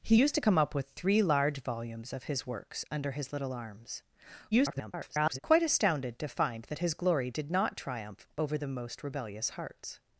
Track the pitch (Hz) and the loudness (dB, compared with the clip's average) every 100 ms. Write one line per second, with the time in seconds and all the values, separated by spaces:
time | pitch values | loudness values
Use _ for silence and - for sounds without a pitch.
0 | - 226 285 - 220 175 151 143 - - | 6 6 6 4 4 4 4 0 -4 -4
1 | 180 208 185 143 143 139 131 117 117 113 | 2 4 4 4 2 0 -4 -4 -4 -8
2 | 113 131 - 139 - 113 - - - 151 | -8 -8 -4 -4 -4 -8 -8 -12 -6 -4
3 | 139 135 135 147 135 123 113 104 113 - | -4 -4 -6 -4 -4 -4 -8 -12 -12 -14
4 | _ _ - - - 220 180 135 107 175 | _ _ -20 -20 2 4 4 0 -6 -8
5 | - 151 151 - - 330 330 - 196 147 | -4 0 0 -2 4 4 6 4 4 2
6 | 127 120 147 - 143 113 - 151 175 160 | -2 -4 -6 0 0 -2 -8 -2 -2 2
7 | 180 156 123 135 143 185 208 - - 123 | 2 2 0 -4 -2 0 0 -4 -6 -6
8 | 104 98 - - 147 147 139 131 117 - | -6 -10 -12 -4 -2 -2 -2 -4 -6 -8
9 | 143 135 113 104 - - 151 - - - | -6 -4 -6 -4 -6 -4 -10 -10 -14 -16
10 | _ | _